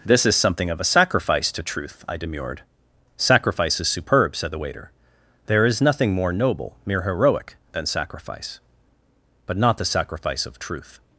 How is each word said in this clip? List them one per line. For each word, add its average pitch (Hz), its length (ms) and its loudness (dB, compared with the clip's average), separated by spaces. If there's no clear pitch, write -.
"This 120 220 4
is 113 100 4
something 90 340 0
of 82 100 -4
a 90 40 -6
sacrifice 85 680 2
to - 100 -8
truth," - 460 -10
I 82 100 -6
demurred. 71 460 -8
"Sacrifice 92 640 2
is 85 80 -4
superb!" 98 480 0
said 80 160 -6
the 80 60 -8
waiter. 76 360 -10
"There 107 200 4
is 120 160 2
nothing 135 320 4
more 92 180 0
noble, 92 540 -2
mere 98 160 0
heroic 101 560 0
than 80 120 -6
sacrifice." - 760 -8
"But 92 120 -4
not 113 200 4
the 92 80 -2
sacrifice 80 600 -4
of 60 120 -16
truth." - 420 -10